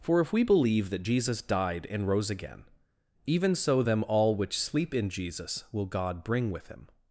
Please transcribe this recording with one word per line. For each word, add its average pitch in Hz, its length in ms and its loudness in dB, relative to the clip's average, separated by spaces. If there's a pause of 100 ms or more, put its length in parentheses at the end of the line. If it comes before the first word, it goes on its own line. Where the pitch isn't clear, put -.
For 170 180 2
if 165 140 0
we 226 100 4
believe 117 460 4
that 90 140 -4
Jesus 117 420 -2
died 92 480 -2
and 104 160 -2
rose 101 240 0
again, 71 340 -10 (600)
even 175 280 2
so 131 280 2
them 110 240 2
all 110 320 2
which 98 220 -2
sleep 156 360 -4
in 104 160 0
Jesus 90 640 -8
will 101 140 -2
God 92 360 -4
bring 117 280 -2
with 82 180 -8
Him.... - 200 -18 (220)